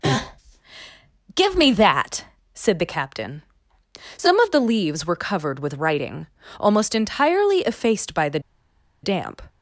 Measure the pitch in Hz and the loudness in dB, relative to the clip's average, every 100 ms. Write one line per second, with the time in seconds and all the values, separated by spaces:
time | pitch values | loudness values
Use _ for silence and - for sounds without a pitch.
0 | - 226 - - - _ _ - - - | 0 -2 -4 -18 -20 _ _ -20 -20 -20
1 | _ _ _ - 381 370 285 202 202 139 | _ _ _ 0 2 4 4 6 4 2
2 | - - - _ _ - - 170 170 160 | -4 -8 -14 _ _ -4 -2 0 -2 -4
3 | 135 - 104 151 _ _ _ _ _ - | -8 -10 -12 -14 _ _ _ _ _ -20
4 | - - 359 392 453 294 233 226 160 151 | -20 0 2 4 4 2 2 0 0 -4
5 | 156 170 - 196 151 135 143 143 160 147 | -4 -4 -2 -4 -4 -4 -6 -2 -2 -2
6 | 135 127 160 _ - - 208 208 214 220 | -4 -10 -14 _ -20 0 2 2 2 -2
7 | 214 - 294 370 415 381 - - 233 214 | -2 0 2 2 2 2 0 -2 0 0
8 | - - 151 151 - _ _ _ _ _ | -2 -4 -2 -4 -8 _ _ _ _ _
9 | - 185 69 - - _ | -4 -4 -6 -14 -20 _